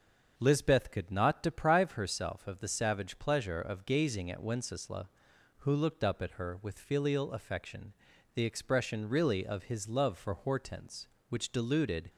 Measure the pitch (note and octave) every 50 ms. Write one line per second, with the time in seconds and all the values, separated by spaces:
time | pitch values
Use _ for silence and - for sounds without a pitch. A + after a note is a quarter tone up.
0 | _ _ _ _ _ _ _ _ A#2 C3+ D3 C#3 - - C#3 B2 - - - G#2
1 | F2 - F#2+ G2 A2 C#3 D#3 - - E3+ - - - D#3 D#3+ F3+ F#3+ E3 - A#2+
2 | G2+ F2+ - - F#2 E2 F#2 - - G2+ F#2+ F2+ - G2+ - - A#2 A2 G#2+ G2
3 | G2 F#2 - - - C#3+ D3 D3 A2+ F#2+ E2 E2 - - G2+ F#2+ - - C3 D3
4 | D#3+ D3 A2+ G2+ F2 F2 F2+ - G2 A2 A#2 B2+ - - F2+ E2 - - F#2+ F#2+
5 | F#2+ - _ _ _ _ - - - _ _ - - C#3 C#3+ D3 D#3 D#3+ D3 _
6 | - G2+ F#2 - F#2 E2+ - - F2+ F2 F2 F#2+ G#2 G#2 F#2 - - - C#3 C#3+
7 | C#3+ D3 C#3+ C#3 C#3 - - A2+ - - F#2+ F2+ - - - G2 G2 G2+ - _
8 | - - - - _ _ _ A#2+ A#2 A2+ - - - - C3 B2+ G#2+ - A#2+ G#2+
9 | G#2+ G#2 B2 D#3 E3+ C#3+ G2+ F#2 F#2 - G2+ F#2+ - - A#2+ G#2+ G2 A2 A2+ C3
10 | C#3+ B2 F#2 - - G#2 F#2+ - - C3+ C3+ B2 - - - F#2+ - F#2 - -
11 | - _ _ _ _ _ B2 A#2 - - - B2 A#2 A#2 C#3+ D#3+ D#3 G#2+ E2+ E2
12 | E2 F2+ _